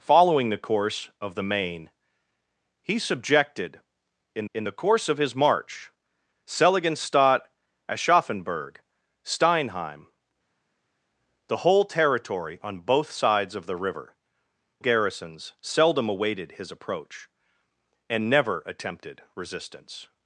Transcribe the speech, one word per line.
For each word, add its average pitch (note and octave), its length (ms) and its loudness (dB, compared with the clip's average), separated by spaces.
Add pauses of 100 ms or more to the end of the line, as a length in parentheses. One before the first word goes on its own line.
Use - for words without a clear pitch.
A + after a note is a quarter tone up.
Following D3+ 480 6
the G#2 80 0
course G#2+ 540 -2 (100)
of G2 140 -8
the G2+ 80 -4
Maine, F#2 480 -4 (880)
he G#3 160 -4
subjected, C#3+ 840 0 (540)
in G#2+ 180 -6
in G#2+ 120 -4
the G2+ 80 -4
course G#3+ 340 0
of D3+ 100 0
his C#3+ 160 -2
march, C3 600 0 (540)
Seligenstadt, D#3 920 4 (460)
Aschaffenburg, F#2 880 0 (460)
Steinheim, F#2+ 840 -2 (1400)
the A2+ 100 -2
whole G3 280 4
territory A2 760 -2
on G2+ 160 -10
both B2+ 320 0
sides G#2 460 0
of E2+ 100 -10
the F#2+ 80 -6
river. F2 400 -6 (640)
Garrisons G2 840 -2
seldom D3+ 480 2
awaited G2 480 -4
his F2+ 140 -12
approach, - 580 -10 (800)
and A2+ 200 -2
never A#2 360 2
attempted F2+ 560 -12 (120)
resistance. - 720 -14 (180)